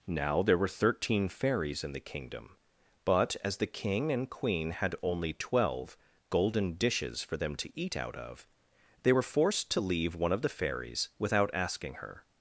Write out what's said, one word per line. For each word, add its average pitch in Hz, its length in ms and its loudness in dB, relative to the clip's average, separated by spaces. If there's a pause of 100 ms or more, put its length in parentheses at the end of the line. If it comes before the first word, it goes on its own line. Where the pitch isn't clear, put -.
Now 73 340 0
there 98 160 6
were 95 100 2
thirteen 104 600 0
fairies 90 540 -2
in 73 80 -6
the 69 80 -8
kingdom; 60 580 -12 (480)
but 95 380 4
as 101 140 -2
the 104 100 -2
king 113 440 -2
and 127 160 -2
queen 85 440 -2
had 90 320 -2
only 85 320 0
twelve 67 640 -2 (320)
golden 95 460 2
dishes 87 460 -2
for - 140 -6
them 76 200 -2
to - 220 -8
eat 180 200 -6
out 60 180 -6
of, 60 300 -12 (560)
they 127 100 6
were 127 140 6
forced - 480 2
to - 100 2
leave 85 320 0
one 85 180 2
of 104 120 2
the 143 60 0
fairies 62 680 -4
without 104 340 2
asking 87 440 -4
her. - 280 -14 (180)